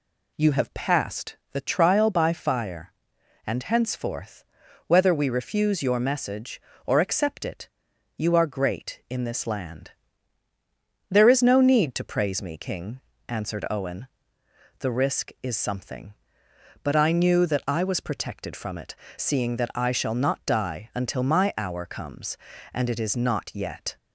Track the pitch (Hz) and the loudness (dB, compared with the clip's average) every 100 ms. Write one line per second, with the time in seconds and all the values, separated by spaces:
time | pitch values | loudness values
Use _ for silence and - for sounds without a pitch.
0 | _ _ _ - 151 135 113 - - 175 | _ _ _ 0 2 2 -2 -4 0 0
1 | - - - - _ 139 - - 170 202 | 0 -8 -12 -16 _ -8 -4 2 4 4
2 | 220 175 160 170 - 127 107 82 80 _ | 2 2 0 0 -2 -2 -2 -8 -12 _
3 | _ _ _ _ - 120 - 233 226 - | _ _ _ _ -4 -4 0 0 0 -2
4 | 107 76 107 - _ _ - - _ 175 | -4 -6 -10 -20 _ _ -20 -20 _ 4
5 | 185 151 143 123 - 208 208 196 131 123 | 6 2 2 0 -2 0 0 0 0 0
6 | 127 143 - 104 117 - _ - - 135 | 0 -2 -6 -8 -8 -16 _ -14 0 2
7 | 185 - 285 - 98 - - _ _ _ | 2 0 -2 -2 -10 -10 -20 _ _ _
8 | _ - 160 170 165 135 131 95 - - | _ -4 2 2 2 0 -2 -2 -10 -16
9 | _ 127 120 117 113 104 85 80 82 _ | _ -4 -4 -4 -4 -4 -6 -12 -16 _
10 | _ _ _ _ _ _ _ _ _ _ | _ _ _ _ _ _ _ _ _ _
11 | _ 202 214 254 240 254 262 254 147 - | _ 8 8 8 6 6 6 6 4 -2
12 | - - 104 95 92 80 - 92 92 131 | -4 -2 0 -2 -6 -8 -6 -6 -6 -10
13 | _ _ - 117 104 110 - 107 92 90 | _ _ -8 -6 -4 -6 -4 -4 -4 -6
14 | 131 _ _ _ _ _ - _ 131 120 | -12 _ _ _ _ _ -20 _ -2 0
15 | 135 - - - 127 110 - 98 - 60 | 0 -2 -8 -8 -6 -4 -4 -4 -8 -14
16 | 58 - _ _ _ _ - - 143 151 | -14 -20 _ _ _ _ -20 -6 0 2
17 | 156 170 180 175 170 151 - 147 185 185 | 4 4 4 4 2 0 -2 -2 -2 -4
18 | - - - - 90 - 98 90 - - | -4 -6 -6 -8 -10 -8 -8 -8 -10 -16
19 | - - - 139 120 117 120 - 123 123 | -20 -10 -2 0 0 -2 -2 0 -2 0
20 | 120 120 143 - - 117 95 80 110 120 | -2 0 0 -2 0 0 0 -6 -8 -6
21 | 127 131 131 165 196 - 98 87 87 - | -4 -2 0 2 2 -2 -6 -6 -8 -8
22 | 76 60 - - - - - - 123 113 | -10 -10 -12 -12 -16 -20 -10 -4 -2 -2
23 | 107 120 123 107 - 101 95 - - - | -2 -2 0 -2 -4 -6 -6 -6 -12 -14
24 | _ | _